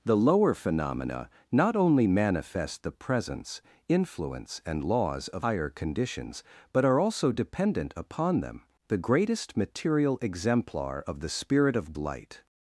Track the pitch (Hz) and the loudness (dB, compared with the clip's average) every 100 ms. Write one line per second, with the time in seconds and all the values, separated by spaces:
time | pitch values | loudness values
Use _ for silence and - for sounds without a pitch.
0 | 117 107 120 196 196 104 98 80 73 64 | 2 4 4 4 4 2 0 0 0 -4
1 | 64 62 60 _ _ 120 202 226 180 139 | -6 -6 -10 _ _ 2 2 4 4 6
2 | 107 95 104 87 - 95 76 - 82 - | 6 4 2 0 -4 -6 -6 -6 -10 -10
3 | - 127 - 69 - - _ _ - 175 | -4 -2 -2 -10 -10 -16 _ _ 0 0
4 | 185 - 73 64 55 - - 80 71 120 | 0 -4 -6 -6 -10 -12 -4 -4 0 0
5 | 87 69 - 95 117 104 73 - 82 73 | 0 -4 -8 -4 -2 -2 -4 -4 -4 -2
6 | 123 - 58 57 - - _ 131 131 131 | -4 -6 -10 -14 -18 -20 _ 2 4 4
7 | 208 - 143 120 113 - 202 120 71 - | 2 0 0 0 -4 0 0 0 -4 -8
8 | - - 170 156 65 58 _ _ _ 101 | -10 -2 0 0 -2 -10 _ _ _ -2
9 | 85 135 214 226 - - 98 - 165 151 | 2 2 2 -2 -2 -2 -2 -2 0 2
10 | 143 131 113 87 104 120 - 80 67 69 | 2 0 -4 -2 2 2 0 -6 -4 -6
11 | - 73 80 - - 139 139 120 78 76 | -6 -6 -6 -8 0 2 2 0 -6 -6
12 | 73 65 50 - _ _ | -6 -6 -14 -20 _ _